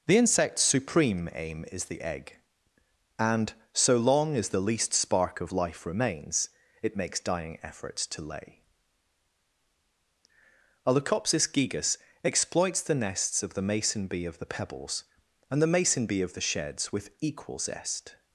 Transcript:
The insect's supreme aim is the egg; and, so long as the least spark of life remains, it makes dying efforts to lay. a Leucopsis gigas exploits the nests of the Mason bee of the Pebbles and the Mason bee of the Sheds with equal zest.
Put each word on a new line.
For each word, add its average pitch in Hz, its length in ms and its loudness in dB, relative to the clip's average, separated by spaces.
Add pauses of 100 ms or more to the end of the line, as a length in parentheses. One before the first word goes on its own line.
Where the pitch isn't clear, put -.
The 185 100 8
insect's 214 440 4
supreme 123 720 4
aim 80 380 -8
is 92 140 -6
the - 160 -10
egg; 73 380 -8 (800)
and, 113 340 2 (200)
so - 240 6
long 143 380 4
as 110 140 0
the 98 100 0
least 107 340 0
spark - 480 2
of 90 120 -6
life 87 340 -2
remains, 90 640 -2 (320)
it 107 160 -2
makes 90 220 -4
dying 82 420 -4
efforts - 460 -10
to - 140 -10
lay. 76 420 -12 (2250)
a 127 60 4
Leucopsis 156 540 2
gigas 101 500 0 (260)
exploits 175 580 2
the 156 140 0
nests 101 480 -2
of 98 100 -8
the 101 80 -2
Mason 104 460 0
bee 90 180 -4
of 82 140 -8
the - 60 -8
Pebbles - 640 -8 (460)
and 139 100 2
the 160 60 6
Mason 165 400 2
bee 98 140 0
of 90 120 -2
the 95 80 -10
Sheds - 520 -4
with - 180 -4 (120)
equal - 360 -6
zest. - 580 -8 (180)